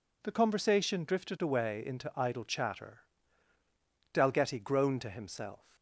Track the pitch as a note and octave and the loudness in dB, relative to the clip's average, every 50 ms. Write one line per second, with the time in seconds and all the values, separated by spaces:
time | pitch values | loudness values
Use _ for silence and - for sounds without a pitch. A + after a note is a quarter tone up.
0 | _ _ _ _ - A3 - - A#3 A3 G#3 G3+ - A3 G#3 G3+ F3+ - G#3 F3+ | _ _ _ _ -10 -4 2 4 4 4 2 0 4 4 4 4 4 2 -2 -2
1 | D#3+ - F3+ F#3 - - G3 - F#3 D3+ C3+ A#2+ A#2 A2 G#2 G#2+ A#2+ - B2+ B2+ | 0 0 -2 -2 -2 -6 -4 -2 0 2 2 2 2 0 -2 -4 -6 -6 -8 -6
2 | - - - C#3+ B2+ B2 A#2+ B2 A2 - - - B2+ G#2+ F#2+ - - G#2 A2 - | -8 -8 -2 -2 -2 0 -2 -4 -6 -6 -4 -2 -2 -4 -4 -6 -12 -16 -18 -20
3 | _ _ _ _ _ _ _ _ _ _ _ _ _ _ _ _ _ _ _ _ | _ _ _ _ _ _ _ _ _ _ _ _ _ _ _ _ _ _ _ _
4 | _ _ - E3 C3+ C3+ A#2+ D3 C#3 - C#3 A#2 G2+ - C#3+ C3+ C#3 C#3 C3+ B2 | _ _ 2 4 4 4 4 2 0 2 -2 -8 -4 0 2 2 2 2 0 -2
5 | - A2 F#2 B2 G#2 F#2 - - A2 G2+ G2 - _ _ _ _ | -4 -8 -10 -10 -10 -10 -10 -10 -10 -10 -10 -14 _ _ _ _